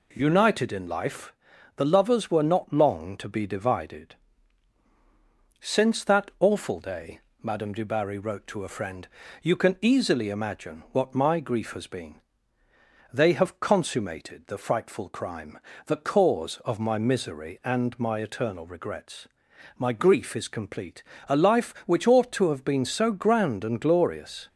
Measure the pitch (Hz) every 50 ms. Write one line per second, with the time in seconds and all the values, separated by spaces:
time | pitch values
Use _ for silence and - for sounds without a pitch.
0 | _ _ - - 135 151 165 190 214 226 - - 127 104 107 95 92 85 85 85
1 | 98 139 - - - - _ _ _ _ - - - _ _ - 139 147 170 196
2 | 196 220 247 226 - - 175 160 151 151 175 180 - - 151 147 151 139 98 80
3 | 80 90 98 - - 101 101 110 104 92 104 95 101 123 117 92 78 - - 76
4 | - _ - _ _ _ _ _ _ _ _ _ _ _ _ _ _ _ _ _
5 | _ _ _ _ _ _ _ _ _ _ _ _ - - - - 214 226 220 -
6 | - - 202 202 196 - _ _ 180 202 208 196 - - 101 82 85 95 92 82
7 | 82 90 - - _ _ _ _ - 110 107 104 107 104 101 110 110 101 110 110
8 | 101 98 101 101 98 110 104 95 _ - - 107 95 92 - - 110 95 92 92
9 | 90 - _ - - - - - - 156 175 - - 180 185 - - 226 269 269
10 | - - 165 123 110 101 101 104 110 107 95 - - 87 80 80 - - - 127
11 | 131 127 - 127 135 151 165 170 135 123 120 113 104 - - 95 85 - - 92
12 | 82 78 - _ _ _ _ _ _ _ _ _ _ _ _ _ _ _ _ _
13 | _ _ - 117 151 175 160 - 190 - - _ - - 214 190 151 - - 127
14 | 104 87 80 76 _ - - - _ - 104 98 - - 123 113 - - - -
15 | 98 85 - - 107 92 87 80 78 76 73 - _ - - - - - 151 151
16 | _ - - 208 190 156 113 82 80 82 - - - - 117 104 110 113 110 107
17 | 110 123 131 120 - - 82 76 78 80 90 - - 127 127 123 123 123 123 -
18 | 120 113 110 107 110 104 - - 131 113 95 87 82 87 90 80 - 107 92 76
19 | _ - - - - _ _ _ _ _ _ - - - _ _ 131 123 120 104
20 | - 185 202 123 - - - 117 - - - 117 104 - - - 98 80 _ -
21 | _ - - - - - 143 147 170 196 226 240 226 - - - - - 175 170
22 | - 233 247 254 240 - - - 196 165 147 131 - 156 143 135 127 - - -
23 | 220 233 208 180 - 208 233 226 202 151 110 95 98 113 117 110 - 147 170 175
24 | 165 104 80 76 73 - - - - _ _